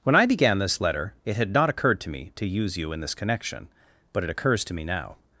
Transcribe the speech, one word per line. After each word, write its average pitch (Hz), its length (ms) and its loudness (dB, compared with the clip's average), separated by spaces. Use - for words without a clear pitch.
When 135 120 4
I 208 100 8
began 156 320 4
this 98 240 0
letter, 80 320 0
it 104 100 -2
had 107 160 -2
not 147 180 2
occurred 123 320 0
to - 80 -8
me 73 260 -10
to 107 120 -4
use 95 280 -2
you 80 160 -4
in 80 100 -6
this 76 120 -6
connection, - 560 -4
but 95 100 0
it 82 80 -4
occurs 120 340 0
to - 80 -8
me 85 100 -6
now. 78 340 -6